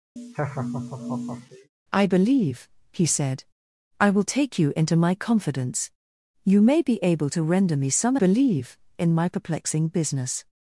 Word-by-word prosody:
"I 195 +1 +4
believe," 190 - +1 0.2
he 175 - 0
said, 140 -3 0 0.5
"I 205 0 +5
will 200 -1 +2
take 275 0 -1
you 150 -5 +2
into 160 0 +1
my 170 +2 +3
confidence. 155 - -2 0.5
You 200 +1 +5
may 275 +10 +6
be 240 -9 -1
able 165 -5 +1
to 165 +3 -2
render 175 -2 +2
me 135 -1 -1
some 235 - +2
believe 190 - +2 0.2
in 170 -1 +2
my 165 +1 +1
perplexing 160 -3 -3
business." 145 -6 -3
175 Hz, 135 wpm, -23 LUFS, 150-205 Hz, 0.5 s, may